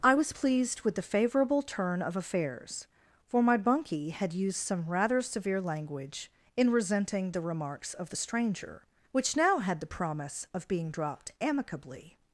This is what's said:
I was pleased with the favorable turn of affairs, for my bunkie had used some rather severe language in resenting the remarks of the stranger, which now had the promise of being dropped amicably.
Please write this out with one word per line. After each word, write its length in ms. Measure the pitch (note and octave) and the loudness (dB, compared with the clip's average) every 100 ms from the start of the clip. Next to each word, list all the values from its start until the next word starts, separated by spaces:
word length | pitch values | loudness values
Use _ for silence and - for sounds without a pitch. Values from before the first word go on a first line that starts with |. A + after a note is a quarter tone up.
I 120 | B3+ | 6
was 180 | C#4 D4+ | 6 2
pleased 540 | - C#4 B3+ A#3+ - | 2 2 4 2 0
with 120 | A3 | -2
the 60 | G3 | -2
favorable 640 | - G#3 A#3 C4+ C4 C#4+ | 0 2 4 4 4 2
turn 400 | - - F3+ F3+ | 0 -2 -2 0
of 120 | D3 | -2
affairs, 720 | F3+ - F#3 D3 A#2+ - - - _ _ _ | -4 -2 -2 -2 -4 -10 -14 -14 _ _ _
for 160 | _ A#3+ | _ 4
my 160 | A#3+ A#3+ | 4 4
bunkie 540 | G3 C#4 - D#3 D3+ | 4 2 0 -4 -4
had 240 | E3 F#3+ | -4 -2
used 240 | F3 G3 - | 0 -2 -2
some 260 | - F#3 | -2 -2
rather 380 | E3 F3 A3 B3+ | 0 0 2 2
severe 360 | B3 G#3+ G3 F#3+ | 0 -4 -2 -2
language 720 | F3 D#3 D3+ C#3+ C#3 - - _ _ | -2 -4 -6 -8 -10 -12 -14 _ _
in 140 | - B3 | 2 4
resenting 640 | A#3 F#3 G3+ G3+ G3 F#3 | 4 2 0 0 -2 -2
the 100 | F3 | -2
remarks 540 | E3 E3 C#3+ C#3 - | -2 -4 -4 -8 -10
of 160 | - E3+ | -10 -8
the 60 | |
stranger, 720 | G3 - A#3 A#3 F#3 - D#2 _ _ _ | -8 -4 0 0 -2 -8 -16 _ _ _
which 240 | C4 B3+ D4+ | 0 0 4
now 220 | F4 F#4 | 4 4
had 200 | F#3+ E3 | 2 -2
the 80 | D#3 | -4
promise 600 | - E3+ D3+ C#3 - - | -4 -2 -2 -6 -10 -8
of 140 | F#3 - | -8 -4
being 240 | F3+ D#3+ | -4 -2
dropped 400 | D#3 D3+ C3+ - - | -4 -4 -6 -14 -4
amicably. 760 | C#4 C#4+ - - C#3 C3 E3 _ _ | -2 -2 -4 -10 -10 -16 -18 _ _